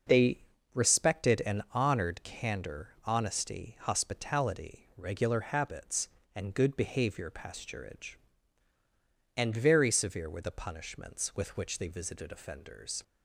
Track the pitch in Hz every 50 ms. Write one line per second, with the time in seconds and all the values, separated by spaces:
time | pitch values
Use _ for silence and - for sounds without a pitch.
0 | _ - 127 123 123 123 - - - _ _ _ _ _ _ 127 117 - - -
1 | - 160 160 - - 127 113 107 - 104 104 101 - _ - 117 131 147 139 117
2 | 90 85 85 - _ - - - - 117 104 95 90 85 73 76 98 - - -
3 | - 110 113 117 113 98 - - - - 101 92 90 113 - - - - 101 -
4 | - - 98 - - - 147 147 139 107 95 - 80 82 - - _ _ _ -
5 | - - 101 - 123 117 117 113 104 - - 147 139 - 82 69 - _ - -
6 | - - _ _ _ _ _ 104 92 101 - - 131 139 139 - 107 - - 131
7 | 123 107 - - 90 80 - - - 87 - - - - - - 62 - - -
8 | - - - _ _ _ _ _ _ _ _ _ _ _ _ _ _ _ _ _
9 | _ _ _ _ _ _ _ - 120 113 110 113 117 151 165 156 139 120 - -
10 | - 95 - 92 82 78 82 85 80 - - - - 92 82 80 - - - -
11 | - - - - - - - - 87 - - - 90 - - - 95 85 85 90
12 | 85 - - - 80 80 - - - - 76 67 - - - 50 55 - - -
13 | - _ _ _